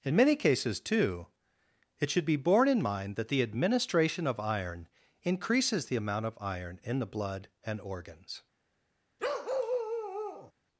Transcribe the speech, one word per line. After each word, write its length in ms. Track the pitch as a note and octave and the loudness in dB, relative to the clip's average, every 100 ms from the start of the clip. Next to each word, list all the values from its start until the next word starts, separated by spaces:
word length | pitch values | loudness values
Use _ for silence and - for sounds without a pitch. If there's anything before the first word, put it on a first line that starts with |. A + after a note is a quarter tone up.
In 120 | C3+ | 2
many 200 | E3 C#4 | 6 6
cases 440 | D4+ D#3+ B2+ A#2+ G2+ | 6 4 4 0 -4
too, 480 | - A3 B2+ F2 F2 _ _ _ _ _ _ _ | 0 2 2 0 -10 _ _ _ _ _ _ _
it 100 | D3 | 0
should 160 | F#3 | 0
be 100 | D#3+ | 0
borne 320 | D3+ D3 G#3 C4+ | 0 4 6 6
in 140 | B3 | 4
mind 340 | A2 G2+ G2 | 2 -2 -4
that 120 | G#2 A2+ | -4 -2
the 160 | C#3 | 0
administration 800 | A2+ A2 F3+ B3 - E3+ D#3+ - | 0 0 2 2 2 2 2 0
of 140 | D#3 G2+ | -2 -2
iron 480 | A2 G#2+ F2+ E2+ E2 _ _ _ | -2 -2 -2 -8 -12 _ _ _
increases 640 | F3 F#3 - B3 C4 F#3 | -2 -2 2 2 2 -2
the 100 | - | -2
amount 300 | A#2+ G#2 G#2 | -2 -2 -2
of 120 | A2+ - | -4 -6
iron 380 | G2 F2+ F2+ F2+ | -6 -6 -8 -10
in 160 | A2 C3 | -4 -4
the 60 | |
blood 420 | A2 G#2+ G2+ F#2+ - _ | -2 -4 -4 -6 -10 _
and 160 | - G#2+ | -8 -6
organs. 640 | F#2+ F#2 E2+ E2 F#2+ - _ _ _ _ _ _ _ _ - C5+ G#4+ C5+ A4+ B4 A4 A#4 G#4 G4 G#4+ D#4 A2 _ _ | -6 -8 -10 -18 -14 -16 _ _ _ _ _ _ _ _ -4 -4 -4 -4 -2 -2 -2 -6 -6 -8 -8 -12 -18 _ _